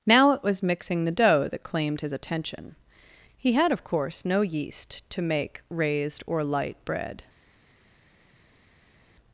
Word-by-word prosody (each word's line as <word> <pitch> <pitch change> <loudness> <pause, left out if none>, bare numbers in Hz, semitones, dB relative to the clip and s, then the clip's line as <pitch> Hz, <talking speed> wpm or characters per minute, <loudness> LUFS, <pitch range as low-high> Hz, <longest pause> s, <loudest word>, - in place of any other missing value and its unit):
Now 255 +5 +9
it 275 0 -1
was 200 -1 0
mixing 175 -1 0
the 165 - +1
dough 170 -6 +5
that - - -8
claimed 150 -3 -2
his 150 -3 -5
attention. 160 +3 -6 0.6
He 250 -3 +2
had 325 +6 +5
of - - -1
course 165 -1 -3
no 190 +2 +2
yeast 155 -8 -4
to 185 - -2
make 155 -4 -2
raised 150 -3 -1
or 160 -2 -1
light 145 -1 -2
bread. - - -6
165 Hz, 140 wpm, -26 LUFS, 150-200 Hz, 0.6 s, Now